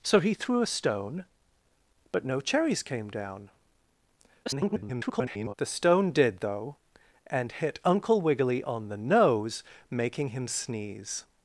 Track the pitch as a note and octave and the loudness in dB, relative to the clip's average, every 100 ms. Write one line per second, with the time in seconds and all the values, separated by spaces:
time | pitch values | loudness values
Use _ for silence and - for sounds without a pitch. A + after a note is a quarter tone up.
0 | - G#3+ F#3 G#3 - B3 A3+ - C#3+ G#2 | 6 4 4 0 0 0 0 0 -2 -2
1 | G2+ E3 F#3 _ _ _ _ _ _ _ | -4 -8 -12 _ _ _ _ _ _ _
2 | _ - C3 C3 - C#4+ D#4+ G#3 - B2 | _ -4 0 -4 0 2 2 -2 -4 -6
3 | G#2 G#2+ G2+ G2 G2+ _ _ _ _ _ | -6 -8 -8 -10 -14 _ _ _ _ _
4 | _ _ _ _ - C#3 G3+ G#3 G#2 B2 | _ _ _ _ -4 -2 0 -2 -4 -4
5 | - - B2+ G2+ G#2+ G2+ G#2 - F3 F3+ | -2 -2 -4 -4 -6 -4 -6 2 4 4
6 | F#3+ D3+ B2+ F#2+ G#2+ G2+ A#2+ C#3+ _ _ | 4 4 2 2 -4 -4 -8 -12 _ _
7 | _ _ - C3+ A#2+ - D3+ - F3+ G3 | _ _ -6 -4 -4 -4 -4 0 2 2
8 | G#3 A3 D#3+ C3 B2+ B2 - A#2 G#2 G#2 | 4 2 4 2 2 0 -2 -6 -6 -6
9 | A#2 A3 F#3 A2 A2 - - - _ B2 | 2 6 6 4 0 -8 -14 -20 _ -2
10 | A#2+ - C#3+ B2 B2 - - A2+ G#2 G2+ | -2 -2 -4 -4 -6 -6 -6 -6 -8 -12
11 | G2 - - _ | -10 -12 -12 _